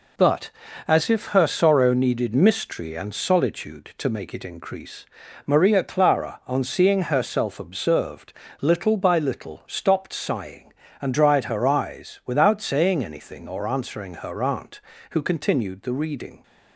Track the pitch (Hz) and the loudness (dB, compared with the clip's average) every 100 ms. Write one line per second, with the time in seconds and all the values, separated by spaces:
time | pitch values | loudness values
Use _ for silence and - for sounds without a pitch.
0 | _ - 175 90 - _ - - - 160 | _ 2 4 4 -6 _ -18 -12 2 2
1 | - 226 - 196 160 - 165 147 127 127 | 4 -2 2 4 4 4 6 6 6 4
2 | 127 120 120 120 196 - - - 80 80 | 2 2 0 6 4 4 -8 -8 -8 -6
3 | 101 - - 185 123 - 78 76 - - | -6 -6 2 2 2 -4 -12 -14 -16 -4
4 | 131 110 92 120 92 85 - 87 - - | -4 -2 -6 -10 -10 -12 -10 -10 -12 -16
5 | - - - - - 147 190 202 175 - | -20 -20 -20 -12 -6 -2 2 0 -2 0
6 | 180 110 76 - - 131 127 - 185 196 | 2 2 -4 -12 -6 -4 -4 0 0 0
7 | 180 143 120 143 110 - 87 92 - 165 | 0 -2 -2 -2 -4 -6 -12 -6 0 0
8 | 82 73 - - - - 143 170 214 214 | -2 -10 -20 -20 -20 -4 0 2 2 2
9 | 180 175 143 117 80 76 - - - 190 | 2 2 0 -4 -10 -14 -10 -2 2 2
10 | - - - 110 80 - - _ - - | 0 -10 -6 -6 -6 -14 -20 _ -20 -6
11 | 139 127 147 143 113 107 127 143 92 67 | -2 4 4 4 0 0 2 2 -2 -10
12 | - - - 127 175 214 - 143 180 175 | -16 -14 -4 4 4 2 -2 0 2 0
13 | 92 73 - 76 85 92 107 131 117 117 | -4 -8 -14 -14 -10 -6 -2 -4 -4 -10
14 | 95 87 92 92 131 110 - - - - | -10 -10 -8 -4 -2 -2 -8 -20 -20 -20
15 | - 156 147 170 - 151 101 95 - 127 | -6 -4 -2 -2 0 0 -2 -6 -6 -4
16 | 156 139 78 - _ _ _ | -4 -6 -10 -14 _ _ _